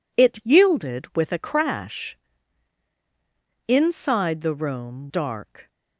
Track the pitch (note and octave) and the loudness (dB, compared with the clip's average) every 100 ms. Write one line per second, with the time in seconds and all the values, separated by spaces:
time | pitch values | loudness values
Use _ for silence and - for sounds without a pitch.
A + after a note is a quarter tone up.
0 | _ - B3 - A3+ D#4+ G4 D4+ C#3 B2 | _ 4 4 2 4 6 6 2 -2 -8
1 | - - D#3 F3 - D4+ D#4 G3+ F3+ - | -4 -4 -2 -4 -2 -2 -2 -4 -8 -12
2 | - - _ _ _ _ _ _ _ _ | -14 -16 _ _ _ _ _ _ _ _
3 | _ _ _ _ _ _ - C4 E4 E4 | _ _ _ _ _ _ 0 2 2 0
4 | - A3+ F3 D#3+ D#3+ D3 D3+ B2+ A#2+ B2 | -2 0 0 0 -2 -2 -4 -4 -8 -10
5 | C#3+ F3 C#3+ A2 - - - _ _ | -6 -4 -4 -6 -10 -20 -20 _ _